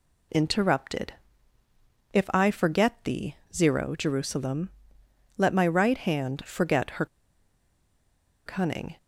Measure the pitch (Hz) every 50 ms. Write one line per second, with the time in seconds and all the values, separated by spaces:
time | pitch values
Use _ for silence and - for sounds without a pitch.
0 | _ _ _ _ _ _ - 156 156 156 - 220 196 190 143 131 - - - -
1 | - - - - _ _ _ _ _ _ _ _ _ _ _ _ _ _ _ _
2 | _ _ - 202 - - - 185 190 208 208 - - 165 156 - 208 240 - _
3 | _ - 127 - - 151 - _ _ _ - 165 170 151 131 139 - 135 147 -
4 | - 160 135 135 139 - - 147 127 127 135 151 180 190 - - - - - -
5 | _ _ _ _ _ _ _ - 196 - - 190 180 170 165 180 196 233 262 -
6 | - 196 156 147 135 127 135 - - - - - 180 165 160 131 - - - -
7 | 165 _ _ _ _ _ _ _ _ _ _ _ _ _ _ _ _ _ _ _
8 | _ _ _ _ _ _ _ _ _ - - - 185 156 - - - - - _
9 | _